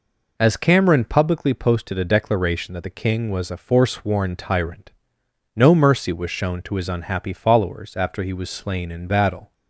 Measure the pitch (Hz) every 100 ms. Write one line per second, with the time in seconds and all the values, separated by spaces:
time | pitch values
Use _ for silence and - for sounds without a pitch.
0 | _ _ _ _ 113 - - 180 190 147
1 | 110 151 156 165 143 120 - 117 - 92
2 | 90 104 - 98 87 85 - 90 90 -
3 | 113 113 113 95 90 87 _ 123 127 -
4 | 107 104 95 87 - 92 82 85 - _
5 | _ _ _ _ _ - 131 170 143 127
6 | - 85 87 - 92 90 - 98 90 87
7 | - 92 98 92 110 113 92 - 104 -
8 | 90 - 95 92 92 - - 92 85 85
9 | 87 104 101 85 - _